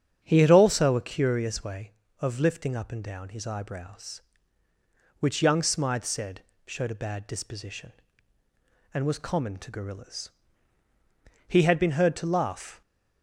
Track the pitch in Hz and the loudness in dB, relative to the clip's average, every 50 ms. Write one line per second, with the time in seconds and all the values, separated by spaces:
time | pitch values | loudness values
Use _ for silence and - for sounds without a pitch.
0 | _ _ _ _ _ - 160 160 156 147 170 185 208 208 - - 160 139 127 123 | _ _ _ _ _ 4 6 6 8 10 10 10 10 8 4 2 2 4 2 2
1 | - - - - 139 127 123 120 113 113 110 - - 107 98 95 107 104 _ _ | -2 -4 -2 0 0 2 2 0 -2 -4 -6 -6 -8 -10 -10 -10 -12 -16 _ _
2 | _ _ _ _ - 135 120 123 147 165 165 - - 139 127 117 107 - 120 113 | _ _ _ _ -6 -4 -2 2 0 0 0 0 -6 -6 -4 -4 -6 -6 -8 -8
3 | 104 107 98 92 95 95 107 113 104 113 107 104 101 - 104 90 87 92 104 - | -8 -8 -10 -10 -12 -12 -12 -10 -8 -6 -6 -6 -8 -8 -10 -12 -12 -14 -18 -18
4 | - - - - _ _ _ _ _ _ _ _ _ _ _ _ _ _ _ _ | -16 -16 -16 -16 _ _ _ _ _ _ _ _ _ _ _ _ _ _ _ _
5 | _ _ _ _ - 143 - - 160 151 151 165 160 - - - 143 131 123 120 | _ _ _ _ -2 -2 0 2 4 4 4 4 0 -2 -2 -2 -2 -2 -2 -2
6 | - - - - 107 98 95 - _ _ _ _ _ - - - 131 113 113 101 | -4 -6 -6 -6 -8 -10 -12 -16 _ _ _ _ _ -16 -8 -6 -6 -6 -4 -6
7 | 117 107 104 101 101 - 123 110 - _ 113 104 - 98 - - - 113 - _ | -8 -8 -8 -8 -8 -8 -10 -10 -10 _ -12 -12 -12 -12 -14 -14 -16 -18 -20 _
8 | _ _ _ _ _ _ _ _ _ _ _ _ _ _ _ _ _ _ - 147 | _ _ _ _ _ _ _ _ _ _ _ _ _ _ _ _ _ _ -6 -4
9 | 131 147 147 - - - - 170 131 107 95 92 - - 107 107 98 98 98 98 | -2 -2 -4 -4 -6 -2 -2 -2 -2 -2 -6 -10 -12 -12 -10 -10 -8 -8 -10 -12
10 | - - - - - - _ _ _ _ _ _ _ _ _ _ _ _ _ _ | -14 -14 -12 -12 -12 -12 _ _ _ _ _ _ _ _ _ _ _ _ _ _
11 | _ _ _ _ _ - _ _ _ _ - 180 160 170 175 160 180 170 139 151 | _ _ _ _ _ -20 _ _ _ _ 4 4 6 6 4 4 2 0 2 2
12 | 180 170 165 - - 170 175 180 151 101 92 - - - - - _ _ _ _ | 2 2 2 -2 -4 -2 0 0 0 -2 -4 -8 -14 -18 -18 -20 _ _ _ _
13 | _ _ _ _ | _ _ _ _